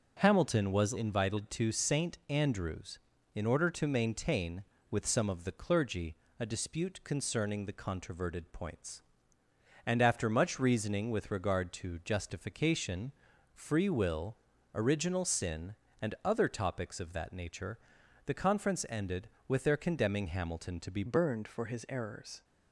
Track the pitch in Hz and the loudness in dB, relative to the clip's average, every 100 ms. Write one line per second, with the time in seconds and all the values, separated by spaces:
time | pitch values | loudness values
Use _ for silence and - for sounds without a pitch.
0 | _ - 196 202 143 113 98 98 104 110 | _ 4 6 8 6 4 4 4 4 2
1 | 110 98 95 104 101 - 113 - - 147 | 0 2 2 0 -4 0 0 2 0 0
2 | 170 - - 143 147 104 85 87 - - | 0 -6 -4 0 2 2 -2 -6 -12 -18
3 | _ _ _ 107 107 139 170 - 151 131 | _ _ _ -2 2 2 2 0 0 2
4 | 113 113 - 127 85 90 - _ _ 104 | 0 0 0 0 -2 -6 -12 _ _ -4
5 | - - 104 90 87 - - 170 135 90 | 0 0 0 -2 -6 -10 0 2 2 -4
6 | 82 - _ _ 113 113 - 160 185 - | -6 -10 _ _ -6 -4 -6 -4 -6 -8
7 | - 143 - 117 104 104 101 - - 92 | -4 -4 0 0 0 -2 -6 -6 -6 -6
8 | - 87 90 85 85 - 85 - - - | -6 -4 -4 -4 -10 -10 -10 -10 -16 -16
9 | _ _ _ _ _ _ _ - - 117 | _ _ _ _ _ _ _ -10 -2 6
10 | 120 - 113 113 175 - 131 120 107 101 | 6 6 2 4 2 2 4 4 2 -2
11 | 113 107 - 101 98 95 90 - 92 85 | 0 -2 -2 -2 2 0 0 -6 -8 -8
12 | - 104 - 92 - - 156 165 - 87 | -2 -2 -2 -8 -8 -2 0 0 -2 -4
13 | 123 - _ _ _ - - 151 202 139 | -6 -10 _ _ _ -20 0 2 2 2
14 | 90 78 90 - _ _ _ - 113 156 | 2 2 -4 -10 _ _ _ 0 2 2
15 | 175 185 180 - 92 80 87 107 _ _ | 0 0 0 0 -2 -4 -6 -12 _ _
16 | 110 - 185 226 165 - 92 - 87 - | -6 -4 -2 2 2 2 -2 -2 -8 -6
17 | 85 85 78 92 85 - 95 110 _ - | -6 -6 -6 -8 -8 -8 -8 -10 _ -20
18 | - - - 139 185 208 202 185 - 113 | -20 -12 -8 0 2 2 0 -2 -4 -4
19 | 95 90 - _ - 131 151 147 175 165 | -2 -4 -6 _ -2 0 2 2 0 2
20 | 107 101 95 92 85 82 - 87 - 98 | 2 2 0 -2 -2 -4 -6 -6 -4 -4
21 | 98 156 175 113 107 - 110 117 - 131 | 0 2 2 -2 -6 -8 -6 -6 -6 -6
22 | 107 - - - _ _ _ | -6 -10 -16 -18 _ _ _